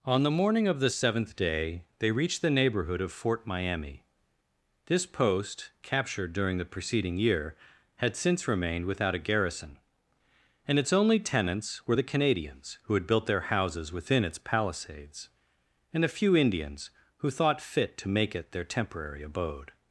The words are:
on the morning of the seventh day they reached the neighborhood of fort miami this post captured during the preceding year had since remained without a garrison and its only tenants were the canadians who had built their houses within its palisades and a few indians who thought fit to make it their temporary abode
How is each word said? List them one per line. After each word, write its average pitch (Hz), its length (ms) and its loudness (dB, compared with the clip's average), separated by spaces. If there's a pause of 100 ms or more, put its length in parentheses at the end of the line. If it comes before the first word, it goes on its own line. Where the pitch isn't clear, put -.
on 131 200 4
the 147 80 4
morning 208 360 4
of 160 120 2
the 135 100 4
seventh 113 480 0
day 82 480 0 (160)
they 110 140 0
reached 151 280 -2
the 165 100 2
neighborhood 104 500 2
of 92 100 -2
fort - 340 -4
miami 87 600 -6 (840)
this 180 180 0
post 101 680 -2 (120)
captured 104 500 -4
during 95 240 0
the 90 80 -2
preceding 92 520 -4
year 90 400 0 (400)
had 120 180 -2
since 175 320 -2
remained 87 380 0
without 95 320 -2
a 87 80 -6
garrison 87 520 -2 (920)
and 143 100 4
its 139 140 0
only 214 260 6
tenants 107 680 -2
were 117 120 4
the 135 80 2
canadians 127 800 0
who 110 100 -2
had 92 140 0
built 113 180 4
their 98 240 0
houses 82 420 0
within 107 320 0
its 82 140 -4
palisades 78 920 -4 (640)
and 165 140 2
a 151 100 -4
few 196 220 4
indians 80 540 0 (260)
who 147 140 -2
thought 151 280 2
fit - 380 -2
to - 120 -6
make 104 260 2
it 85 160 -8
their 87 140 -6
temporary 76 580 -6
abode 76 480 -6 (200)